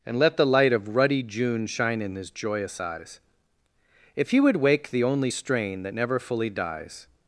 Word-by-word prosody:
And 115 +2 -5
let 160 +3 +4
the - - +5
light 135 -1 +5
of 105 -1 -2
ruddy 135 +1 +4
June 115 -1 -3
Shine 115 0 -1
in 100 -2 -7
his 95 -2 -11
joyous 105 -1 -5
eyes. - - -9 1.0
If 145 - -2
he 260 - +6
would 280 -1 +5
wake 145 +1 +2
the 125 -1 +1
only 130 -1 0
strain 105 -7 -3
That 95 +2 -8
never 120 +2 -1
fully 115 -2 -4
dies 100 - -8
120 Hz, 190 wpm, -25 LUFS, 105-135 Hz, 1.0 s, he